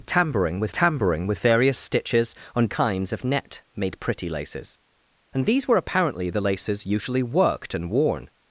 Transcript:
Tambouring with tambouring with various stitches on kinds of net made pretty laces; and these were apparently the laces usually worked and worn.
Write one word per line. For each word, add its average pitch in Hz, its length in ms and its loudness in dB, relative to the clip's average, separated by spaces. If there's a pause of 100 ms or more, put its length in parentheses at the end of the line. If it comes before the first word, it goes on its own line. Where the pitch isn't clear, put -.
Tambouring 107 540 0
with 104 120 -2
tambouring 98 560 2
with 101 120 0
various 123 400 4
stitches - 580 0 (200)
on 120 140 4
kinds 95 440 0
of 107 120 -6
net - 380 -4 (120)
made 95 240 -4
pretty - 300 -4
laces; 73 500 -8 (540)
and 131 120 0
these 254 220 2
were 233 100 4
apparently 156 520 0
the 101 120 0
laces 98 460 -2
usually 123 360 0
worked 123 520 0
and 85 160 -4
worn. 104 400 0 (200)